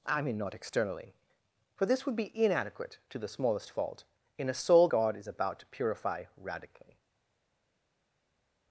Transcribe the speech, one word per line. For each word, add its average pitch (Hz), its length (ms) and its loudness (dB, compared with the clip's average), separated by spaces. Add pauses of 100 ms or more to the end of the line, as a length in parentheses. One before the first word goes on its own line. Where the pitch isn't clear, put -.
I 147 160 -2
mean 127 160 -2
not 98 180 -4
externally, 98 580 -4 (640)
for 196 100 2
this 254 200 0
would 247 100 -2
be 214 200 -4
inadequate 170 640 0 (140)
to 127 80 -6
the 107 80 -4
smallest 113 440 -2
fault, 90 320 -6 (340)
in 131 120 -2
a 131 40 -2
soul 175 340 8
God 110 280 2
is 104 120 -12
about 95 320 -4
to - 80 -20
purify 98 560 -4 (140)
radically. 87 560 -12 (1800)